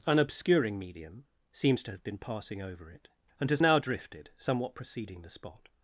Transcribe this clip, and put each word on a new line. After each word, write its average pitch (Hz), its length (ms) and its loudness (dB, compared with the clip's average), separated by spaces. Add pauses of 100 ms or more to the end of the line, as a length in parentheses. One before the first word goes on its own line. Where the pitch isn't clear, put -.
An 151 100 6
obscuring 143 600 4
medium 87 460 -12 (280)
seems 131 300 2
to - 80 -8
have 95 120 -12
been 101 140 -6
passing 104 440 -8
over 87 280 -10
it, - 180 -20 (320)
and 135 100 0
has 147 120 2
now 160 200 6
drifted 117 600 -4
somewhat 127 380 -2
preceding 98 460 -10
the 85 80 -18
spot." - 400 -16 (160)